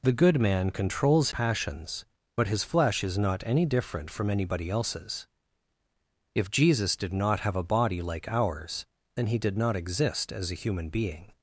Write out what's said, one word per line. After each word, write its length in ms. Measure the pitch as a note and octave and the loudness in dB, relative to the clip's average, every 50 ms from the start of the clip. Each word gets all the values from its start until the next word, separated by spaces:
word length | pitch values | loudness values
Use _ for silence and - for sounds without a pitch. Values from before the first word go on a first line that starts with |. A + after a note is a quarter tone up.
| - | 2
The 200 | B2+ B2 - E3+ | 2 4 6 6
good 180 | F3+ E3 C3+ | 6 6 6
man 300 | A2+ G2+ F#2+ F#2 F#2+ F#2+ | 4 4 4 4 2 0
controls 580 | - - G2 F#2 - - C3+ C#3 D#3 D#3+ C#3 - | 0 0 -2 0 0 2 4 4 6 4 4 2
passions, 720 | - - A#2 A#2 A2 - - - D2+ D2+ D2+ - - - - _ _ _ _ _ _ | 0 -2 0 0 0 -2 -2 -6 -6 -8 -10 -10 -12 -12 -12 _ _ _ _ _ _
but 100 | - A2+ | -2 0
his 160 | G2+ A2 G2+ - | 0 0 -2 -2
flesh 400 | - - E3+ D3+ A#2+ - - - | 0 2 2 2 2 2 0 -2
is 140 | F#2+ F2+ | -2 0
not 260 | G2 G2+ G2 F#2+ F#2+ - | 2 2 2 0 0 -2
any 220 | A2+ A#2+ D#3 F3 | 0 2 2 2
different 460 | D3 B2 B2+ - - - E2 D2+ D#2 | 2 2 0 0 -2 -8 -8 -8 -8
from 180 | - - G#2+ G2+ | -6 -4 -2 0
anybody 400 | G2+ G2+ F#2+ F2+ F#2+ E2+ E2+ E2+ | 0 0 0 -2 -2 -4 -2 -2
else's. 580 | G2 A#2 A2+ - - - - G#2 - - - _ _ _ _ _ _ _ _ _ _ _ _ _ _ _ _ _ _ _ _ _ _ | -2 -2 -2 -4 -6 -8 -10 -10 -10 -12 -12 _ _ _ _ _ _ _ _ _ _ _ _ _ _ _ _ _ _ _ _ _ _
If 160 | A#2 G2 G2 | -2 -2 0
Jesus 440 | - C3+ D3 E3+ D#3 A2 G2+ F#2 - | 2 4 4 4 4 4 2 -2 -2
did 180 | - G2+ F2+ F#2+ | -4 -4 -2 -2
not 260 | F#2+ G2+ G#2+ G#2 - | 0 2 2 0 0
have 160 | - G#2 F#2 | 0 -2 -2
a 80 | F#2 F2 | -2 0
body 400 | - G#2+ A2+ A#2+ A2 F#2 F2 E2+ | 0 2 2 2 0 0 -2 -4
like 260 | F2 E2 E2 - - | -4 -6 -6 -6 -4
ours, 560 | A2 A#2+ A#2 F2+ D#2+ D#2 D#2+ D#2 - - - _ _ _ _ _ _ | 0 0 0 0 -2 -6 -10 -10 -10 -10 -12 _ _ _ _ _ _
then 120 | - A#2+ | -4 -2
he 120 | G#2+ A#2 A2+ | 0 0 0
did 180 | - G#2+ F#2+ | 0 0 0
not 180 | G#2 A#2 A#2 G#2+ | 0 0 0 0
exist 560 | F#2 E2+ F2+ F2 F#2+ D3+ A2 - - - - | -2 -4 -4 -2 0 0 0 0 -4 -8 -8
as 200 | - G#2+ F#2+ F2 | -6 -6 -6 -6
a 100 | F2+ - | -6 -4
human 300 | - A2+ G2 F2 E2 D#2+ | -2 -2 -2 -2 -4 -4
being. 420 | - A2 A2+ F#2 D#2+ D#2+ - - - _ | -2 -2 -2 -2 -4 -8 -16 -20 -20 _